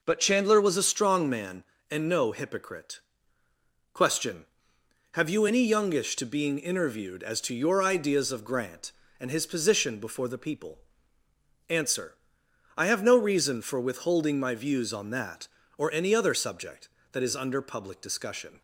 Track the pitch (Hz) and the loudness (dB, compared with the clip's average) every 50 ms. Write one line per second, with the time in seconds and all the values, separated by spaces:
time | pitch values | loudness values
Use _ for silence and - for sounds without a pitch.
0 | _ - 165 - - - 196 196 202 196 220 214 202 202 170 196 185 - - - | _ 0 0 2 2 2 2 2 6 6 6 6 6 4 2 2 0 0 2 2
1 | 208 196 190 180 160 139 127 110 101 95 92 92 - _ _ _ _ _ 151 156 | 4 4 4 4 2 0 0 -2 -4 -8 -10 -14 -16 _ _ _ _ _ -4 -2
2 | 156 160 180 165 131 110 98 - 147 - - 104 - - 92 80 - - - - | 0 0 2 2 2 0 0 -4 -8 -6 -8 -10 -8 -10 -14 -14 -12 -16 -18 -18
3 | _ _ _ _ _ _ _ _ _ _ _ _ _ _ _ _ _ _ _ - | _ _ _ _ _ _ _ _ _ _ _ _ _ _ _ _ _ _ _ 2
4 | 180 143 - - - 120 95 82 - _ _ _ _ _ _ _ _ _ _ _ | 2 2 2 0 -4 -6 -6 -8 -16 _ _ _ _ _ _ _ _ _ _ _
5 | _ _ - 165 170 160 185 214 214 208 226 254 247 214 214 214 208 190 160 135 | _ _ -2 -2 0 2 2 2 2 4 4 4 4 4 2 2 2 2 0 0
6 | 110 - - - 131 117 139 147 147 147 139 147 - 175 185 185 170 139 110 110 | -2 -2 -6 -6 -6 -4 -4 -2 -2 -2 -2 -4 -4 -4 -2 0 -2 -2 -2 -6
7 | 101 92 92 92 - 104 113 - - - 127 117 135 165 185 196 190 190 190 180 | -8 -8 -10 -10 -8 -6 -6 -6 -4 -4 -4 0 2 2 2 2 2 2 0 0
8 | 143 147 143 143 131 - 135 113 104 107 127 127 110 90 85 - - - _ _ | 0 0 0 0 0 -2 -6 -6 -6 -4 -4 -4 -4 -4 -10 -16 -16 -18 _ _
9 | _ _ _ _ 131 127 143 160 156 - - 170 156 202 208 - - 139 113 104 | _ _ _ _ -8 -4 -4 -4 -4 -4 -4 0 2 4 4 4 2 -2 -4 -6
10 | 110 110 - - 127 123 127 117 - 156 147 - - 80 - - - _ _ _ | -10 -10 -6 -4 -4 -4 -6 -6 -6 -8 -8 -8 -10 -16 -16 -18 -20 _ _ _
11 | _ _ _ _ _ _ _ _ _ _ _ _ _ - 165 165 147 - - - | _ _ _ _ _ _ _ _ _ _ _ _ _ -2 0 0 2 0 -2 -4
12 | 90 78 - _ _ _ _ _ _ _ _ _ _ _ _ - 160 190 240 202 | -4 -12 -16 _ _ _ _ _ _ _ _ _ _ _ _ 0 2 2 2 4
13 | 202 233 247 247 208 208 196 175 143 143 127 113 107 - 143 127 120 131 127 - | 6 6 8 8 6 4 2 2 2 0 -2 -4 -4 -4 -4 -2 -2 -2 -4 -2
14 | - 170 175 165 151 151 147 139 135 127 123 110 123 147 143 127 117 98 113 104 | 0 2 2 2 2 2 0 0 0 -2 -2 -2 -2 0 0 0 0 -2 -4 -6
15 | 101 104 120 131 113 92 82 - - - _ _ _ _ _ - 143 156 147 156 | -6 -4 -4 -4 -4 -6 -10 -14 -18 -20 _ _ _ _ _ -4 -4 -2 0 0
16 | 175 190 214 226 208 170 120 - - 113 92 - - 85 69 - - - _ _ | 2 2 2 4 4 2 0 0 -2 -4 -6 -8 -12 -14 -14 -18 -20 -20 _ _
17 | _ _ - 135 127 123 - 131 131 131 127 139 135 - - 113 95 95 92 _ | _ _ -4 -2 -2 -2 -2 -4 -4 -2 -4 -4 -4 -4 -10 -8 -8 -10 -14 _
18 | - 98 - - - 110 92 - - 78 - - | -10 -8 -8 -8 -8 -8 -10 -10 -12 -14 -18 -20